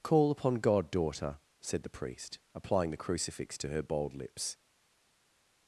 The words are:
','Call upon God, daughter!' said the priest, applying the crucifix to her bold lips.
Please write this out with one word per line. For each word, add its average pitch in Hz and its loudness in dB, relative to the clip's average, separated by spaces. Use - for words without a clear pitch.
','Call 151 6
upon 131 2
God, 104 4
daughter!' 76 0
said - -4
the - -10
priest, - -10
applying 87 0
the 78 -4
crucifix - -4
to 71 -4
her 76 -2
bold 73 -2
lips. - -8